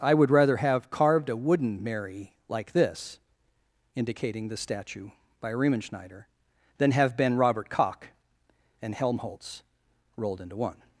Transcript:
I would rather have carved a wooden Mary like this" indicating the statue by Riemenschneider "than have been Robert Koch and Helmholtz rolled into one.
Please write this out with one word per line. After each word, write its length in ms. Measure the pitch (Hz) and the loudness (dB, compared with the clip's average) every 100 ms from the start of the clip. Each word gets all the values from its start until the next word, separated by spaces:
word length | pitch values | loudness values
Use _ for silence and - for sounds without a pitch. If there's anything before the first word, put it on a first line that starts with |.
I 140 | 135 | 4
would 160 | 156 139 | 6 8
rather 260 | 143 139 123 | 8 6 4
have 320 | 139 127 - | 2 0 -2
carved 400 | - 151 160 135 | 2 4 4 0
a 80 | 117 | -4
wooden 460 | 139 175 123 98 | 0 0 0 -4
Mary 500 | 110 110 98 98 98 _ - | -6 -6 -8 -12 -16 _ -8
like 220 | 113 104 | -8 -2
this" 480 | 175 123 82 - - _ _ _ _ _ _ _ | 2 2 0 -16 -18 _ _ _ _ _ _ _
indicating 520 | - 117 113 123 110 110 | -6 -6 -6 -8 -8 -10
the 100 | 110 | -10
statue 540 | - 101 - 101 101 _ _ _ | -8 -8 -8 -14 -16 _ _ _
by 120 | 113 | -8
Riemenschneider 760 | 117 143 120 - 98 92 95 - _ _ _ _ _ | 0 2 2 -4 -14 -14 -20 -20 _ _ _ _ _
"than 100 | 143 | 2
have 260 | 135 139 | 4 2
been 220 | 120 131 123 | 2 0 4
Robert 320 | 123 110 98 | 2 0 -4
Koch 380 | - 101 - - _ _ _ _ _ _ _ | 0 0 -2 -20 _ _ _ _ _ _ _
and 140 | 110 | -10
Helmholtz 680 | 104 131 117 110 - - - _ _ _ _ _ - | -4 -2 -2 -8 -14 -16 -18 _ _ _ _ _ -8
rolled 240 | 107 95 | -6 -6
into 140 | 87 | -12
one. 260 | 101 113 - _ _ | -6 -8 -8 _ _